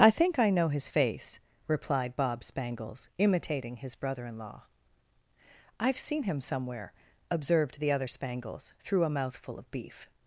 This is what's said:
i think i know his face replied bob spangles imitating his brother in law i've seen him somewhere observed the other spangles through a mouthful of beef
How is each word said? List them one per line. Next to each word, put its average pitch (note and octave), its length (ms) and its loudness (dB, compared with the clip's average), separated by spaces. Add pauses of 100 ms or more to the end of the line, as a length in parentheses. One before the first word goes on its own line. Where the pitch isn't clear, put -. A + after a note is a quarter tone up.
i A3 80 12
think E4 300 4
i A3 100 6
know F3 200 4
his C#3+ 200 0
face - 540 0 (260)
replied C3+ 480 -2
bob A#2+ 260 0
spangles A#2+ 760 -6
imitating D3+ 580 0
his B2+ 200 -8
brother C3+ 300 -4
in A2+ 120 -8
law A2 260 -12 (1120)
i've B3+ 200 2
seen - 260 -2
him D#3+ 160 0
somewhere B2+ 540 -4 (360)
observed D#3 500 2
the D3 120 2
other C3+ 160 0
spangles B2 800 -6
through F#3 200 2
a D#3 60 2
mouthful C3 480 -4
of - 140 -14
beef - 360 -8 (200)